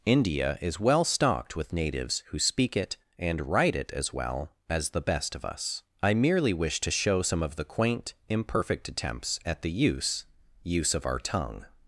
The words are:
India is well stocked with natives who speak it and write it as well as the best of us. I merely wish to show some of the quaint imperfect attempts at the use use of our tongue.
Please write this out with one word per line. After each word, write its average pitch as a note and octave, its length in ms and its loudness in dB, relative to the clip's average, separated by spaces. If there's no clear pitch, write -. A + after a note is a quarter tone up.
India D#2+ 560 2
is E2+ 180 -4
well C3+ 240 4
stocked A2+ 520 0
with D#2+ 180 -4
natives C#2 560 -2
who D#2 100 -4
speak - 360 2
it F#2+ 220 -2
and E2 260 0
write A#2 300 2
it C2+ 160 -4
as - 200 -4
well C2 380 -4
as E2 220 0
the E2 120 -2
best D2+ 340 -2
of D2 100 -8
us. - 380 -6
I G2+ 140 4
merely C#3+ 380 4
wish D#2+ 280 0
to - 100 -2
show F#2+ 300 2
some F2 220 0
of D2+ 120 -4
the D#2 100 -4
quaint - 500 -2
imperfect A2 580 -2
attempts - 580 -6
at E2 160 -4
the E2 100 -2
use F2 540 0
use E2+ 320 0
of D#2+ 100 -4
our B1+ 140 -2
tongue. A1+ 460 -4